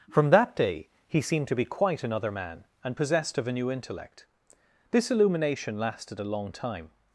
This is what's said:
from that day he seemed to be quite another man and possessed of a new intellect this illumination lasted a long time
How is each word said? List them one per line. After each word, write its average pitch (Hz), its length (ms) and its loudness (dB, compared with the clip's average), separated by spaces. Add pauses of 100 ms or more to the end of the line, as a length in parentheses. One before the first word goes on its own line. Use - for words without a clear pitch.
from 151 200 4
that 208 260 6
day 92 340 -2 (180)
he 160 140 2
seemed 147 280 -2
to 135 60 2
be 120 100 2
quite - 380 -2
another 110 280 -2
man 87 340 -8 (180)
and 123 140 -6
possessed 156 440 -2
of 120 100 -4
a 127 40 -4
new 123 180 -2
intellect 117 560 -10 (640)
this 240 200 2
illumination 160 640 2
lasted 110 420 -6
a 104 40 -4
long 101 280 -4
time 92 400 -8 (220)